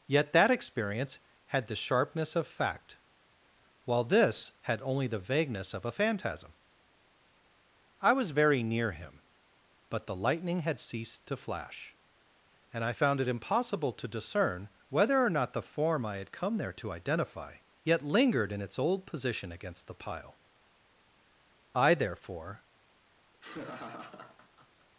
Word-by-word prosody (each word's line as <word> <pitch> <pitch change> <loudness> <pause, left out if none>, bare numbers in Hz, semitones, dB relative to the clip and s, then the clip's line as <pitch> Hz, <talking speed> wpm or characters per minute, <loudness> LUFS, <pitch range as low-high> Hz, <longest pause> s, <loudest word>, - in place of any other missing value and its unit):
Yet, 145 +1 +3
that 200 +8 +9
experience 125 - -1 0.3
had 135 -5 -1
the 110 - -5
sharpness 145 +9 0
of 165 -2 0
fact; - - -4 0.9
while 120 0 +2
this 120 - +5
had - - -2
only 135 0 -1
the 115 -4 -3
vagueness 115 - -1
of - - -8
a 120 - -2
phantasm. 210 - -1 1.4
I 235 - +7
was 255 - 0
very 150 -3 +5
near 115 -2 0
him 75 - -16 0.7
but - - -5
the - - -5
lightning 170 - 0
had 160 -3 -2
ceased 115 -1 -4
to - - -4
flash, - - -9 0.7
and 115 - -4
I 120 - 0
found 140 +2 +2
it 130 - -1
impossible 180 - 0
to - - -8
discern 105 - -1 0.2
whether 260 +6 +5
or 235 - +4
not 125 -7 0
the - - -2
form 155 -3 -1
I 105 -2 -5
had 95 - -10
come 205 +5 -3
there - - -4
to 110 -5 -8
identify, 85 0 -4 0.2
yet 165 +1 +3
lingered 150 - +3
in 100 - -5
its 100 - -7
old 190 +2 0
position 125 - -4
against 85 +1 -11
the - - -12
pile. - - -11 1.4
I - - +7
therefore - - -6
135 Hz, 140 wpm, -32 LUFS, 115-165 Hz, 1.4 s, that